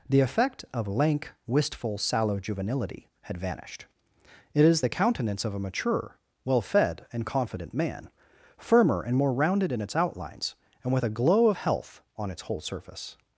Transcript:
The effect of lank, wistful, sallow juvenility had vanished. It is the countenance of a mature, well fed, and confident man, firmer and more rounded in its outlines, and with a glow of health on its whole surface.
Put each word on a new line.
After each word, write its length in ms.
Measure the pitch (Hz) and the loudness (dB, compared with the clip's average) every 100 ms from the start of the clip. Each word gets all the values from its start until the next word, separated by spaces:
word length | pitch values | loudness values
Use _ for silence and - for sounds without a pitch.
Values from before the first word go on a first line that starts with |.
| - | 4
The 100 | 135 | 2
effect 460 | 131 - 254 - - | 4 2 0 -2 -8
of 140 | 123 104 | -4 -2
lank, 440 | 104 156 147 - - - | 0 2 0 -4 -16 0
wistful, 500 | 131 139 - 113 104 | 0 0 -4 -6 -4
sallow 420 | - 120 110 101 | -2 0 0 0
juvenility 680 | 104 98 98 135 101 - _ _ | -4 -4 -2 -2 -4 -8 _ _
had 160 | - 90 | -10 -6
vanished. 480 | 92 - - - - _ _ _ - - _ | -4 -6 -12 -18 -20 _ _ _ -20 -20 _
It 120 | 147 | 6
is 160 | 156 165 | 6 6
the 100 | 123 | 0
countenance 560 | - 214 233 110 98 | 2 0 2 -2 -2
of 100 | 110 | -4
a 40 | 98 | -4
mature, 600 | 98 - 240 170 - _ _ _ | -4 -4 -2 -2 -4 _ _ _
well 160 | 131 127 | 0 0
fed, 440 | - 202 110 85 - | 2 2 2 -2 -8
and 140 | 117 110 | -6 -2
confident 460 | 135 120 92 85 | -2 -2 -6 -6
man, 360 | 127 160 - - _ _ _ _ _ | -4 -4 -6 -16 _ _ _ _ _
firmer 460 | - 233 190 92 | 4 6 6 2
and 140 | 95 127 | 2 2
more 160 | 139 | 2
rounded 380 | 123 156 196 185 | 2 2 2 0
in 100 | 120 | -2
its 140 | 101 | -2
outlines, 600 | 156 175 87 80 - - - _ _ | -2 -2 -4 -10 -8 -10 -12 _ _
and 100 | 127 | -2
with 120 | 131 | 0
a 60 | 120 | 0
glow 400 | 110 131 208 233 | 2 4 6 4
of 80 | |
health 480 | 190 170 82 - - _ - | 2 0 -2 -4 -20 _ -8
on 120 | 101 | -6
its 140 | 87 | -6
whole 180 | - 82 | -6 -6
surface. 560 | - 87 - 85 - - _ | -6 -10 -10 -14 -16 -18 _